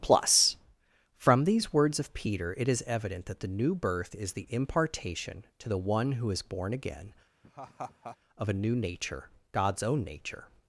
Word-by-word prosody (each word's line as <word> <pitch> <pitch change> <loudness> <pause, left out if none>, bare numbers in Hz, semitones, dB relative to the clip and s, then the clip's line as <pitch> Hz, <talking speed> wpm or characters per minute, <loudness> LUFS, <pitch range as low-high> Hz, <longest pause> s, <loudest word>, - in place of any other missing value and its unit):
"Plus - - +8 0.6
From 125 +2 +6
these 210 +5 +2
words 150 0 +4
of 145 - -5
Peter 95 -4 -4
it 120 - -2
is 125 -3 +2
evident 105 -6 -5
that - - -10
the 110 - -5
New 115 - 0
Birth 90 - -3
is 100 -3 -6
the 100 - -10
impartation 135 - -3
to - - -11
the 95 - 0
one 110 +8 0
who 120 -4 -2
is 90 -1 -2
born 95 +3 -6
again, 100 - -9 1.2
of 105 - -5
a 100 -2 -1
new 110 +4 0
nature, 90 -7 -5 0.2
God's 100 0 0
own 130 +1 0
nature. 75 - -11
110 Hz, 170 wpm, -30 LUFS, 95-135 Hz, 1.2 s, Plus